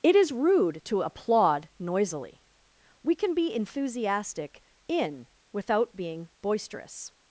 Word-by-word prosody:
It 345 +4 +8
is 390 -6 +7
rude 255 - +3
to 200 -5 0
applaud 165 -10 +3
noisily: 180 -3 -2 0.6
we 335 - +4
can 385 -1 -1
be 335 -1 +1
enthusiastic 210 - -3 0.2
in 150 - -2 0.2
without 215 +2 0
being 165 -3 -8
boisterous. 210 +1 -5
210 Hz, 115 wpm, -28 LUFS, 175-280 Hz, 0.6 s, It